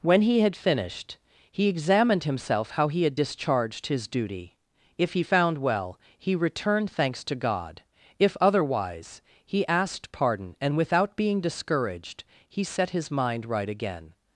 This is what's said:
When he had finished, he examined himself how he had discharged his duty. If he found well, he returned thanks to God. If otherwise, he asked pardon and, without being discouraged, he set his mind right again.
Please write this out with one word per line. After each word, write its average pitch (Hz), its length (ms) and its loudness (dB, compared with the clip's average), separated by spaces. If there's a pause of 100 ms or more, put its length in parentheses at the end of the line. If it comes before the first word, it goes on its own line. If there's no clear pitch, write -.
When 180 220 6
he 233 160 4
had 214 160 4
finished, - 600 -2 (340)
he 202 160 2
examined 190 560 4
himself 127 480 0
how 151 160 2
he 165 160 0
had 147 120 0
discharged 127 720 -2
his 127 200 -2
duty. 95 500 -6 (400)
If 170 160 -2
he 175 100 0
found 170 360 2
well, 107 420 -2 (180)
he 190 180 -2
returned 202 560 -2
thanks 135 340 -2
to 143 100 -4
God. 98 460 -4 (380)
If 196 220 2
otherwise, 131 800 0 (240)
he 196 220 -2
asked 175 440 -2
pardon 98 480 -2
and, 143 180 0
without 175 380 0
being 202 260 0
discouraged, 127 840 -4 (260)
he 202 140 -4
set 180 280 -4
his 170 180 -4
mind 120 360 -2
right 107 240 -2
again. 92 440 -8 (220)